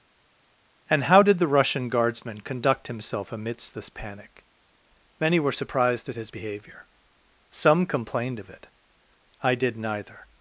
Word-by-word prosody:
And 155 -3 +3
how 190 +3 +9
did 205 -2 +5
the 175 - +3
Russian 135 -3 +2
guardsman 115 -2 -1
conduct 135 +1 -1
himself 110 -4 -5
amidst 115 +1 -4
this - - -7
panic? 105 -2 -14 0.8
Many 160 +2 +3
were 140 -3 0
surprised 125 -3 0
at 130 - -7
his 110 -1 -8
behavior; 105 -2 -11 0.6
some 155 +4 +4
complained 120 -4 -4
of 95 -1 -16
it; - - -19 0.8
I 130 -1 +3
did 125 -2 -1
neither. 105 -2 -7
120 Hz, 140 wpm, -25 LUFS, 110-140 Hz, 0.8 s, how